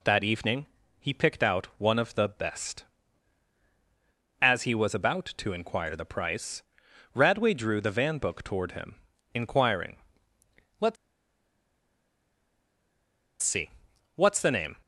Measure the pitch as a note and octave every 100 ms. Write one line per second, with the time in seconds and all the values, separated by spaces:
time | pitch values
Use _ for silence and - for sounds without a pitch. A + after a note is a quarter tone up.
0 | - G#2 G#2 A2 A2 B2+ D3 _ _ _
1 | C#3+ - D#3+ - A2 F#2 - _ G#2 A2+
2 | A#2 - G#2 - E2 - - - - _
3 | _ _ _ _ _ _ _ _ _ _
4 | _ _ _ _ C3 B2 B2+ A2 G#2 G#2+
5 | A2+ F3 - - G#2+ F2 E2 F#2 E2 D#2+
6 | D#2+ - F2 F#2 - - _ _ _ -
7 | - A#2 D#3 G#3 A3+ D3+ A2 G#2+ G#2 G2
8 | D3 D#3 F#2 - - G2 F2+ - - -
9 | _ _ _ A#2+ A#2 C#3 B2 F#2+ - -
10 | _ _ _ _ _ _ _ _ A3 A3
11 | _ _ _ _ _ _ _ _ _ _
12 | _ _ _ _ _ _ _ _ _ _
13 | _ _ _ _ - G2 D2+ - _ _
14 | _ - G3 - E3+ A2+ D2+ -